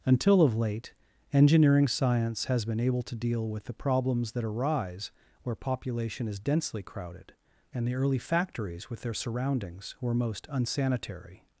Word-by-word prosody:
Until 155 +10 +6
of 135 -9 +5
late, 110 0 -3 0.4
engineering 145 0 +7
science 120 -3 0
has 125 -4 0
been 115 0 -2
able 125 +1 +1
to 120 - -9
deal 115 -1 -2
with 110 -1 -7
the 120 - -8
problems 130 -2 0
that 120 -1 -4
arise 110 -5 -3 0.3
where 120 -2 -4
population 120 -3 -4
is 100 -2 -6
densely 140 -2 -1
crowded, 90 0 -12 0.4
and 120 -1 -2
the 125 - -2
early 135 +1 +1
factories 115 - -3
with 120 - -9
their 120 -2 -4
surroundings 115 -6 -4
were 120 -1 -1
most 120 -4 -2
unsanitary. 120 -9 -3
120 Hz, 155 wpm, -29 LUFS, 110-130 Hz, 0.4 s, engineering